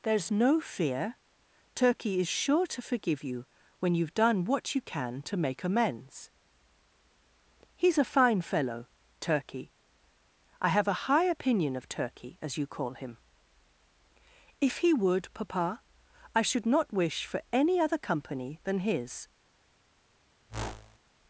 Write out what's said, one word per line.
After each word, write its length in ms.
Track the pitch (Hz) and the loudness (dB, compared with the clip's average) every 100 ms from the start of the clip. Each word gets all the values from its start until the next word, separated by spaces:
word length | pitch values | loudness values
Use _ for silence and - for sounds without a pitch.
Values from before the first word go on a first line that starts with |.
"There's 280 | 220 214 - | 2 0 2
no 280 | 208 247 320 | 2 4 4
fear. 560 | - - 151 127 196 - _ _ _ _ _ | 0 -2 0 0 -4 -6 _ _ _ _ _
Turkey 440 | - 247 240 214 190 | 2 2 2 -2 0
is 80 | 180 | 0
sure 380 | - - 302 370 | -2 0 2 0
to 140 | - | -4
forgive 420 | - 240 - 151 | -4 -4 0 -2
you 220 | 139 123 123 _ _ _ | -2 -8 -10 _ _ _
when 160 | 180 | 0
you've 180 | 170 160 | 2 0
done 320 | - 226 196 | 2 2 2
what 300 | 180 254 - | 0 -2 -2
you 60 | 269 | -6
can 400 | - 160 123 123 | -4 -6 -4 -6
to 140 | - 185 | -6 -2
make 260 | 147 - | -2 -2
amends. 680 | 180 214 220 117 135 - - _ _ _ _ _ _ _ _ _ _ _ _ _ - | -2 0 0 -2 -14 -20 -20 _ _ _ _ _ _ _ _ _ _ _ _ _ -20
He's 220 | _ 359 311 | _ 2 4
a 140 | 254 | 2
fine 300 | 277 254 202 | 4 4 4
fellow, 460 | - 175 127 117 120 _ _ _ | 0 0 0 -4 -12 _ _ _
Turkey. 520 | - 151 - 127 139 _ _ _ _ _ _ _ _ _ | -2 -2 -2 -12 -12 _ _ _ _ _ _ _ _ _
I 80 | 180 | 2
have 180 | 190 202 | 2 2
a 200 | 185 - | -2 2
high 180 | 294 | 2
opinion 500 | 359 330 269 220 151 | 2 0 0 2 2
of 120 | 131 - | -2 -6
Turkey 500 | - 123 - 123 - | -6 -6 -6 -16 -10
as 160 | 143 - | -8 -4
you 100 | 143 | -6
call 260 | - 127 | -4 -6
him." 240 | 131 127 117 _ _ _ _ _ _ _ _ _ _ _ - - _ | -6 -12 -14 _ _ _ _ _ _ _ _ _ _ _ -20 -20 _
"If 180 | 269 - | -2 2
he 160 | 349 | 2
would, 400 | 294 190 185 - | 4 2 0 -2
papa, 500 | - 208 180 170 226 _ _ _ - - | -12 -6 -2 -2 -4 _ _ _ -20 -2
I 60 | 226 | 0
should 240 | 220 247 | 0 0
not 280 | 226 294 - | 2 2 2
wish 320 | 196 170 - | 0 0 -2
for 160 | - - _ | -6 -8 _
any 260 | 247 302 359 | 2 2 2
other 180 | 311 311 | 2 -2
company 640 | - 160 - 135 127 156 | -2 -4 -4 -8 -8 -8
than 160 | - 196 | -4 -2
his." 520 | 196 160 120 - - _ _ _ _ _ _ _ _ _ _ _ _ 53 53 53 55 53 _ _ | 0 -2 -4 -12 -16 _ _ _ _ _ _ _ _ _ _ _ _ -8 -8 -10 -20 _ _ _